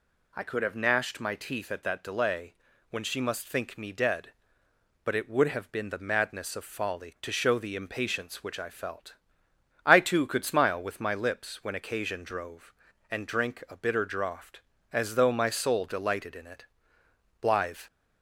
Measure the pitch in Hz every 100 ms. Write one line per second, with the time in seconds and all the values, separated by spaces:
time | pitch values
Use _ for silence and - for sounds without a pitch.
0 | _ _ _ - - 123 107 104 117 123
1 | 127 - 107 104 - 123 - 98 98 95
2 | - 101 113 87 87 _ _ _ _ 113
3 | 107 135 123 113 - 135 110 - 104 98
4 | 123 85 - _ _ _ _ _ _ _
5 | - 107 - 117 147 120 95 110 104 92
6 | 98 107 107 98 87 104 - - 104 90
7 | 90 _ - - 131 120 107 98 98 -
8 | 120 - 87 - 98 90 87 - 90 82
9 | - - _ _ _ _ _ _ - 180
10 | 180 175 131 - - 156 123 87 92 -
11 | 107 101 117 - - - 107 98 - 113
12 | 104 92 87 90 87 85 - _ _ _
13 | _ 107 101 113 120 127 - 92 117 113
14 | 98 98 95 85 - - _ _ _ 117
15 | 110 110 127 117 113 - 139 113 90 98
16 | 101 101 90 87 82 92 - _ _ _
17 | _ _ _ _ 113 107 87 87 - _
18 | _ _